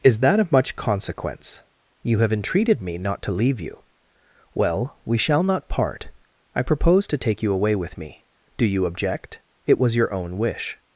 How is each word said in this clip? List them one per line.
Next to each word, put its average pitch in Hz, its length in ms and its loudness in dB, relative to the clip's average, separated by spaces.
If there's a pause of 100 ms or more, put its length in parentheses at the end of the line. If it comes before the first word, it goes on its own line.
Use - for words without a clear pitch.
"Is 117 160 6
that 147 200 4
of 202 120 0
much 131 240 2
consequence? - 840 -6 (400)
You 113 180 0
have 107 140 4
entreated 180 480 0
me 87 160 -6
not 98 260 -4
to - 80 -4
leave 110 300 0
you. 71 220 -12 (720)
Well, 98 500 -2
we 117 120 0
shall 151 260 2
not 190 260 -2
part; - 400 -2 (460)
I 127 80 0
propose 170 440 4
to 147 100 -2
take 110 260 -2
you 101 100 0
away 104 220 2
with 90 220 -6
me. 78 280 -14 (320)
Do 120 80 2
you 98 200 2
object? - 560 -4 (260)
It 143 100 6
was 120 180 2
your 117 160 2
own 90 260 -4
wish." - 420 -4 (160)